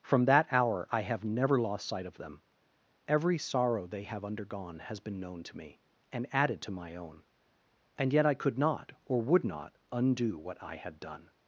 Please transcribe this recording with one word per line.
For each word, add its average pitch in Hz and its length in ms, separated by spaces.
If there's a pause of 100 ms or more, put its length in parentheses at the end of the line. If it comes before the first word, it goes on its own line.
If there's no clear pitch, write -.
From 123 240
that 139 260
hour 120 400
I 113 100
have 107 240
never 123 360
lost 104 260
sight 92 200
of 87 100
them; 78 240 (640)
every 156 300
sorrow 120 480
they 101 180
have 101 220
undergone 101 540
has 107 200
been 101 200
known 90 240
to - 140
me, 78 240 (300)
and 123 200
added 131 320
to - 80
my 87 240
own; 85 280 (760)
and 131 160
yet 151 120
I 147 80
could 131 240
not, 139 360 (120)
or 123 160
would 147 240
not, 76 300 (160)
undo 120 480
what 85 240
I 80 140
had 80 220
done. 78 320 (180)